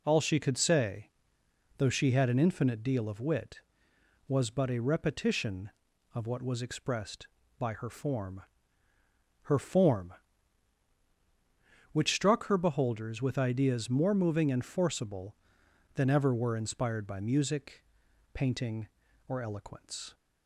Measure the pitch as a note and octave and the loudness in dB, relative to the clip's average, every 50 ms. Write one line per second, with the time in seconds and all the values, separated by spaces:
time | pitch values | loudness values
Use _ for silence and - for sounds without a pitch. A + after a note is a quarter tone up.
0 | _ D3+ D#3 D#3+ - - D#3+ C#3+ - C#3+ B2+ - - - E3+ D3+ A#2+ G2+ F#2+ G#2 | _ 4 4 4 4 2 0 2 2 0 0 0 2 2 4 2 2 0 -4 -10
1 | - _ _ _ _ _ _ _ _ _ _ _ _ _ _ - C#3 B2+ - - | -16 _ _ _ _ _ _ _ _ _ _ _ _ _ _ 0 2 2 2 2
2 | - C3 A#2 C3+ C3+ A#2+ B2 C3 D3+ F#3 - - D3 B2+ A#2 G#2+ A2 C3 C3+ B2 | 2 2 4 4 2 2 4 4 4 2 2 2 0 0 0 -2 -4 -2 -2 -2
3 | G#2+ G#2+ G#2 G2+ A#2+ D#3 D#3+ A#2+ G#2 - - - _ _ _ _ _ _ _ _ | -2 -4 -6 -6 -2 -2 -2 -2 -4 -8 -20 -20 _ _ _ _ _ _ _ _
4 | _ _ _ _ _ - C3+ C3+ B2+ A2 - C#3+ C3+ B2+ B2 A#2+ A#2 C3+ D#3 E3 | _ _ _ _ _ 0 0 0 0 0 0 -2 -2 0 0 -2 0 0 0 0
5 | - D#3+ C3+ - - A#3 G#3 - - A2+ F#2+ F#2 G2 G#2+ _ _ _ _ _ _ | 0 -4 -4 0 -2 0 0 0 -2 -4 -6 -6 -10 -12 _ _ _ _ _ _
6 | _ _ _ A#2+ G#2+ A2+ B2 B2 B2 B2+ B2+ A#2 B2+ B2 - - _ - B2+ A2+ | _ _ _ -6 -4 -4 -6 -4 -4 -4 -4 -4 -6 -8 -10 -8 _ -4 -2 -2
7 | G2+ - - _ - _ _ _ _ _ _ _ C3 A2+ A2 - - A2+ - - | -4 -8 -14 _ -18 _ _ _ _ _ _ _ -6 -4 -4 -6 -10 -10 -10 -6
8 | - D3 C3+ A2 G2 F#2 F#2+ F#2+ - _ _ _ _ _ _ _ _ _ _ _ | -4 -4 -2 -2 -4 -6 -10 -12 -16 _ _ _ _ _ _ _ _ _ _ _
9 | _ _ _ _ _ _ _ _ _ - D3 B2+ - - - F#3 F#3+ D#3+ A#2+ G2 | _ _ _ _ _ _ _ _ _ 0 0 0 0 2 4 6 6 6 6 4
10 | F2 F2 - - _ _ _ _ _ _ _ _ _ _ _ _ _ _ _ _ | -2 -12 -16 -20 _ _ _ _ _ _ _ _ _ _ _ _ _ _ _ _
11 | _ _ _ _ _ _ _ _ _ _ _ _ _ _ _ - _ _ - D3+ | _ _ _ _ _ _ _ _ _ _ _ _ _ _ _ -20 _ _ -2 0
12 | D3+ - - - - F#3+ A3+ A3+ - - G#3 F#3 E3+ F3 C#3 D3+ C3+ A#2+ A#2 G#2+ | 0 0 0 4 4 4 4 4 2 0 0 2 2 0 2 2 0 0 0 -4
13 | A2 A2 A2+ G#2+ C3 C3+ B2 C#3+ C3 B2 B2 B2+ C#3 C3 B2 A#2+ G#2 A2 B2 C#3 | -6 -8 -6 -2 -2 -2 0 0 0 0 2 2 2 2 2 0 -2 0 2 2
14 | D#3+ G3 G#3+ G3 F3+ E3+ D3+ E3 D#3+ C#3+ C3 B2 B2 - - - F#3 D#3+ - - | 2 2 2 2 2 2 2 2 2 2 2 0 -2 -4 -2 -2 0 0 -2 -4
15 | B2 G2+ G2+ F#2 F#2 G#2 - _ _ _ _ _ _ _ _ _ _ _ _ - | -8 -8 -8 -10 -10 -12 -14 _ _ _ _ _ _ _ _ _ _ _ _ 0
16 | C#3 B2+ C#3 D3 C#3 C#3 B2+ A2 A#2+ A#2+ A2+ A2 A2 - - - B2+ A#2 A2+ A2 | 2 4 4 4 4 4 2 2 0 0 0 -2 -4 -6 -4 -4 -2 -2 -2 -4
17 | G2+ G2 G2+ F#2+ G2 A2 B2+ D3 C#3+ C3 D3+ C#3+ _ - - - _ _ _ _ | -6 -6 -8 -6 -2 0 2 2 2 0 -2 -6 _ -12 -20 -20 _ _ _ _
18 | _ _ _ _ _ _ _ - C#3+ C3 B2 - C3 A2+ A2 A2 G#2+ - _ _ | _ _ _ _ _ _ _ -2 0 0 0 -2 -4 -6 -6 -6 -8 -10 _ _
19 | _ _ _ _ _ - C3 B2+ A#2+ G#2+ G#2 G2 _ - - - _ - - - | _ _ _ _ _ -8 -6 -6 -6 -6 -8 -8 _ -14 -18 -18 _ -14 -14 -12
20 | - - - _ _ _ _ _ _ | -12 -14 -18 _ _ _ _ _ _